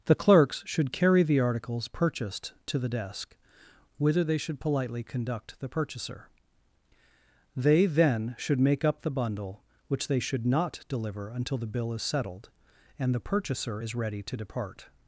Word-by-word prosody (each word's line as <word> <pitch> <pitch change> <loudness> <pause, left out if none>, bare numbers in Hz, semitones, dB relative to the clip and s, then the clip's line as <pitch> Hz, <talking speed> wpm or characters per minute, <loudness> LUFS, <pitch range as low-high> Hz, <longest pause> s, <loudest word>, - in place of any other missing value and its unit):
The 160 - +7
clerks 165 -9 +7
should 145 -5 -1
carry 185 +3 +6
the 150 -5 +4
articles 120 -1 -1
purchased 120 - -3
to 140 - -1
the 125 -1 -2
desk, 110 -5 -6 0.6
whither 150 +4 +4
they 160 -1 0
should 150 -3 -5
politely 130 -6 -2
conduct 120 -2 -6
the 135 - -7
purchaser; 130 -5 -6 1.3
they 150 +8 +6
then 140 - +3
should 145 -3 0
make 140 +3 +3
up 150 -1 +1
the 160 - -1
bundle 105 -6 -4 0.3
which 135 - -1
they 140 -3 +2
should 125 -1 -3
not 155 +8 0
deliver 105 -5 -5
until 125 +3 -4
the 115 - -5
bill 115 +1 -3
is 115 - -6
settled, 105 -11 -3 0.5
and 130 -2 0
the 120 - -1
purchaser 125 - -3
is 115 +1 -6
ready 105 -3 -4
to 115 +6 -7
depart. 110 -4 -8
125 Hz, 165 wpm, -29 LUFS, 115-150 Hz, 1.3 s, The